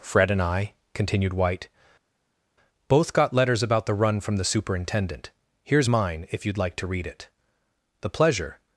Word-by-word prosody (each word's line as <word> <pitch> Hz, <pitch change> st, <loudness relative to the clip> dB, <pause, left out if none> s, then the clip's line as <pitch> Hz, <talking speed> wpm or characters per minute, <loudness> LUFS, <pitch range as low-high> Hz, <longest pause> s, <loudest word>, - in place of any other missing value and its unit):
"Fred 95 Hz, +2 st, +3 dB
and 100 Hz, -2 st, +1 dB
I," 90 Hz, +4 st, -2 dB, 0.2 s
continued 100 Hz, -2 st, 0 dB
White, 90 Hz, 0 st, -1 dB, 1.2 s
"both 145 Hz, +5 st, +4 dB
got 150 Hz, -4 st, +4 dB
letters 125 Hz, -2 st, +3 dB
about 115 Hz, -2 st, +1 dB
the 105 Hz, -, 0 dB
run 105 Hz, 0 st, +1 dB
from 105 Hz, -1 st, -3 dB
the 95 Hz, -, -3 dB
superintendent. 95 Hz, -1 st, -2 dB, 0.3 s
Here's 145 Hz, -3 st, +3 dB
mine, 95 Hz, -9 st, 0 dB
if -, -, -6 dB
you'd 105 Hz, -, -3 dB
like 90 Hz, -1 st, -2 dB
to 95 Hz, -, -5 dB
read 90 Hz, -1 st, -5 dB
it." -, -, -12 dB, 0.7 s
The -, -, -6 dB
pleasure -, -, +1 dB
100 Hz, 165 wpm, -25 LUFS, 95-115 Hz, 1.2 s, both